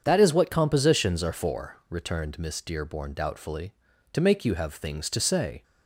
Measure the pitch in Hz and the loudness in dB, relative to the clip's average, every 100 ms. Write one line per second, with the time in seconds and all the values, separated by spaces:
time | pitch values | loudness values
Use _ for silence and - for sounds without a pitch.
0 | - 185 202 156 170 - 151 143 147 147 | 4 6 6 6 2 2 4 4 4 4
1 | 101 85 82 - 85 57 - - _ 85 | 2 0 -2 -2 -4 -4 -10 -18 _ -8
2 | - 82 76 73 80 - - 80 73 76 | -4 -4 -4 -6 -8 -8 -6 -6 -6 -8
3 | 73 73 76 - - 78 92 _ _ _ | -8 -4 -6 -6 -8 -8 -8 _ _ _
4 | _ - 185 202 117 85 80 - 80 80 | _ 0 2 2 0 -2 -4 -6 -8 -6
5 | - 117 - 185 87 - _ _ | -6 -2 0 -2 -2 -8 _ _